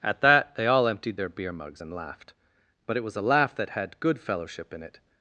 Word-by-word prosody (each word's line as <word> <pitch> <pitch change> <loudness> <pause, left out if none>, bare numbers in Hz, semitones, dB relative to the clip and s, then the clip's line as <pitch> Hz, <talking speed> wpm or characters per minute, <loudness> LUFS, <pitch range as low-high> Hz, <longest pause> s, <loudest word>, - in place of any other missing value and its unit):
At - - -3
that 145 +1 +6
they 115 - -2
all 130 -1 +5
emptied 110 -1 -5
their 95 -2 -5
beer 95 -2 -9
mugs 75 -1 -14
and 85 0 -13
laughed; 85 -5 -13 0.5
but 115 - -4
it 125 - -2
was 105 -2 -10
a - - -4
laugh 140 +5 +3
that - - -5
had 95 - -7
good 160 0 0
fellowship 85 -1 -8
in 80 - -13
it. 80 - -18
100 Hz, 240 wpm, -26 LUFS, 85-130 Hz, 0.5 s, that